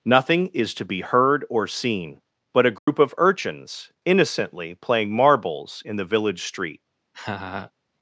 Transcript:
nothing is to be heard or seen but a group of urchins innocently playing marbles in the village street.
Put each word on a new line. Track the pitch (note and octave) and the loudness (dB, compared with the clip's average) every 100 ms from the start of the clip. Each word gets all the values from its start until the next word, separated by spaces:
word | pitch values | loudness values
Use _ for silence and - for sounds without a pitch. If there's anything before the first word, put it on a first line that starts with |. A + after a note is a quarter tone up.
nothing | A2 B2+ C3 E3+ F3+ | 6 4 4 0 2
is | B2 G#2+ | -2 -4
to | - | -4
be | F#2 F#2+ | -6 -6
heard | - B2 C3 C#3+ - | 0 2 4 2 0
or | A#2 G2+ | -2 -2
seen | - B2 G2+ D#2+ C#2 _ _ _ | -4 -2 -2 -6 -14 _ _ _
but | F3+ | 2
a | B2 | 2
group | G#2 - D3 | 2 -4 2
of | C#3 - | 2 4
urchins | F3+ F3+ G2+ D2 C2 - - _ | 2 2 -6 -8 -14 -18 -18 _
innocently | E3+ F#3+ D#3 - G#2 F2 E2+ F2+ | 0 2 2 0 -6 -6 -12 -10
playing | - A#2 G#2 | -2 -2 0
marbles | A2 C#3 C3+ F#2+ D2+ C2 - | 4 4 4 0 -8 -12 -16
in | - G#2 | -10 -8
the | F2+ | -2
village | A2 G#2+ F2+ | 0 0 -4
street. | - - F2 D2 _ _ _ - - G2 F#2+ G2 G#2+ _ _ _ | -10 -8 -8 -10 _ _ _ -14 -10 -8 -8 -10 -12 _ _ _